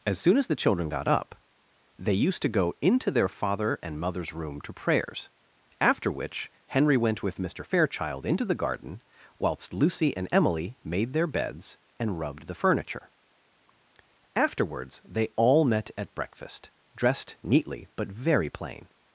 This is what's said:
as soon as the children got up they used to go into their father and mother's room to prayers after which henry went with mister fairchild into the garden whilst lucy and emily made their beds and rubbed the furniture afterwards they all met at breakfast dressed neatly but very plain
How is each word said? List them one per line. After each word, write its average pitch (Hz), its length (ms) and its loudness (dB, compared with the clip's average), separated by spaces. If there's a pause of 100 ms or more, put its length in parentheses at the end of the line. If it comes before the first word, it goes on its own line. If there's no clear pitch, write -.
as 101 140 0
soon 185 180 6
as 269 120 2
the 147 80 0
children 87 340 2
got 73 180 -2
up - 280 0 (600)
they 101 300 2
used 190 140 -4
to 147 80 0
go 92 320 2
into 208 300 2
their 120 160 4
father 104 560 -2
and 78 160 -6
mother's 87 340 -4
room 78 280 -6
to - 120 -12
prayers - 560 -2 (500)
after 220 320 2
which 69 400 -8 (180)
henry 143 280 4
went 113 240 2
with 95 160 -2
mister 87 260 -6
fairchild 78 640 0
into 175 200 0
the 190 100 0
garden 65 460 -4 (380)
whilst 85 340 -2
lucy 143 420 2
and 92 160 -4
emily 104 520 2
made 101 300 -2
their 160 120 0
beds 78 540 -4 (200)
and 104 200 -2
rubbed 73 280 -6
the 87 60 -8
furniture - 560 -2 (1300)
afterwards 76 680 -2
they 110 320 -2
all 135 300 6
met 110 320 2
at - 160 -8
breakfast - 560 -10 (240)
dressed - 480 0
neatly 117 540 0
but 101 160 -6
very 113 380 0
plain - 400 -12 (240)